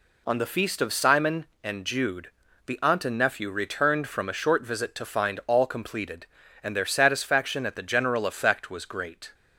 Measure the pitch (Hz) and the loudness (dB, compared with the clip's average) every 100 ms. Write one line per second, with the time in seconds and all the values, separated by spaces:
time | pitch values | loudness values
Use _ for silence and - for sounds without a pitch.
0 | _ _ - 120 117 180 190 - 117 - | _ _ -4 -2 0 0 -2 0 -2 4
1 | 131 147 151 160 151 _ 107 101 92 123 | 6 6 4 -2 -8 _ -8 -6 -4 -2
2 | 120 90 - _ _ _ - 123 147 180 | -2 -4 -14 _ _ _ -10 0 2 2
3 | 127 113 131 - 101 98 98 - 147 151 | -2 0 0 0 -6 -4 -4 2 2 2
4 | 143 - 95 - 156 165 120 113 120 - | -2 -4 -4 -2 2 2 0 -4 -4 -6
5 | 117 110 104 98 - 120 127 123 107 113 | -4 0 0 -2 2 4 4 -2 -6 -6
6 | 98 82 - _ - - 107 101 95 - | -6 -10 -16 _ -20 -10 -4 -2 0 4
7 | 139 135 - 135 131 143 117 - 95 120 | 4 4 0 0 0 -4 -4 -6 -2 0
8 | 127 120 101 - 113 101 - 90 - 98 | 2 0 -2 2 2 2 -4 -12 -8 -8
9 | 87 82 - _ _ | -8 -12 -20 _ _